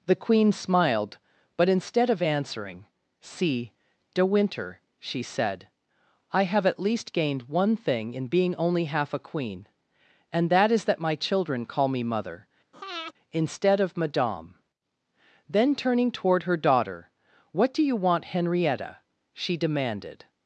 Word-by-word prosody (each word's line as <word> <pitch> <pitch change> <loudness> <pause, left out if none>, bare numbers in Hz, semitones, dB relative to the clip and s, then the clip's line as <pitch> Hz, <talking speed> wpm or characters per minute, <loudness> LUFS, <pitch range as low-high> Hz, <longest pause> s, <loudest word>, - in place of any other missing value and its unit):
The 185 - +5
queen 220 0 +4
smiled, 175 - +1 0.4
but 175 +2 +4
instead 215 +6 +2
of 205 -7 +1
answering: 110 - -3 0.3
"See, 125 - -3 0.4
De 185 0 +4
Winter," 205 +1 0 0.2
she - - -5
said, - - -4 0.6
"I 190 +1 +3
have 205 +1 +1
at 185 - +2
least 215 +5 -2
gained 145 -6 -1
one 185 - +1
thing 120 - -3
in 130 0 -5
being 180 +7 +1
only 170 +1 +1
half 145 -2 -2
a 145 - -2
queen; 110 - -8 0.7
and 170 0 +1
that 190 +5 +6
is 225 -6 +2
that - - +1
my 160 -1 -1
children 150 - -1
call 140 -2 +1
me 130 -2 -2
'mother' 115 -3 -5 0.8
instead 195 +5 +2
of 190 -2 -1
'madame.'" 110 - -2 0.9
Then 230 +8 +4
turning 245 -2 +1
toward 185 -4 +2
her 175 0 +1
daughter: 105 - +1 0.4
"What 240 +9 +2
do 315 - +1
you 270 -5 +2
want, 180 -5 +1
Henrietta?" 175 - -1 0.4
she 180 - -2
demanded. 140 - -3
170 Hz, 145 wpm, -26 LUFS, 135-195 Hz, 0.9 s, that